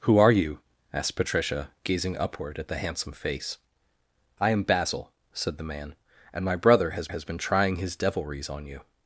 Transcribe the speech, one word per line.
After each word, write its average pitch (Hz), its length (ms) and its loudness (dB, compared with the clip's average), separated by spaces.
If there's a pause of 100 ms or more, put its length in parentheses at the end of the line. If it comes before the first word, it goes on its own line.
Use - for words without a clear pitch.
"Who 107 160 6
are 107 140 10
you?" 80 300 2 (300)
asked - 240 -6
Patricia, 73 540 -2 (140)
gazing 92 340 -2
upward - 400 -6
at - 100 -10
the 80 100 -6
handsome 80 360 -6
face. - 440 -6 (800)
"I 101 100 2
am 104 140 2
Basil," - 480 -2 (200)
said - 260 -6
the 80 60 -10
man, 76 320 -10 (380)
"and 92 100 -6
my 92 120 0
brother 95 360 6
has 80 160 -6
has 82 160 -8
been 82 140 -8
trying 95 380 2
his 90 200 -4
devilries 73 540 -2
on 73 160 -8
you." 69 160 -12 (240)